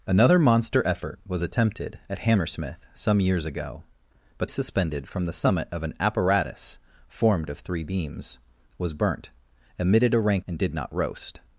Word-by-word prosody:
Another 115 - +7
monster 115 -6 +4
effort - - -3
was 90 -1 -2
attempted 110 +4 -1
at - - -5
Hammersmith 105 - 0
some 100 +11 +2
years 95 -4 +1
ago, 80 - -7 0.5
but - - -3
suspended 75 -7 -1
from 90 -3 -3
the 85 - -3
summit 90 -2 +3
of 85 -2 -6
an 80 - -5
apparatus 95 -4 +1 0.3
formed 100 -9 +1
of 70 - -7
three 85 -3 -5
beams, 80 -7 -5 0.4
was 90 -3 -3
burnt, 75 - -2 0.5
emitted 110 +7 +4
a 115 - +5
rank 105 -4 +1
and 85 -3 -7
did - - -1
not - - -6
roast. - - -4
95 Hz, 160 wpm, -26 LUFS, 80-105 Hz, 0.5 s, Another